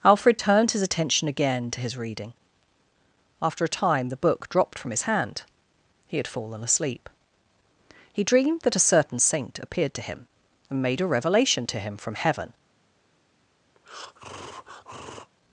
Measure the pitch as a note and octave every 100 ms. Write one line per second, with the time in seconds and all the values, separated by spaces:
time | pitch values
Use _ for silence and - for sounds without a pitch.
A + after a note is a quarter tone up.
0 | G3 G3+ B3 A#3 - G3+ A3+ G#3 F#3+ -
1 | D#3 - D3+ C3+ C#3 B2+ A#2+ A#2 B2 B2
2 | A2+ G#2+ G#2+ - _ _ _ _ _ _
3 | _ _ _ _ D#3+ - E3 - F#3 C#3
4 | B2+ C3 E3+ - - F#3 - - B2 A2
5 | - G#3 G#2+ - - _ _ _ _ _
6 | _ D3+ B2 B2 A2 G#2+ A#2+ - D3 A#2
7 | - _ _ _ _ _ _ _ _ -
8 | - - G3 B3+ C#4 E4 - F#3 - E3+
9 | - B2 - D#3 A2+ - - - C#3+ -
10 | - D2+ A#2 _ _ _ _ C3+ B2+ C3
11 | F#3 B2 D#3+ G#3 C4 - A#2+ A#2 G#2 G2+
12 | - G#2+ E3 C#3+ E2 _ _ _ _ _
13 | _ _ _ _ _ _ _ _ - -
14 | - _ - - - - - - - -
15 | - - - _ _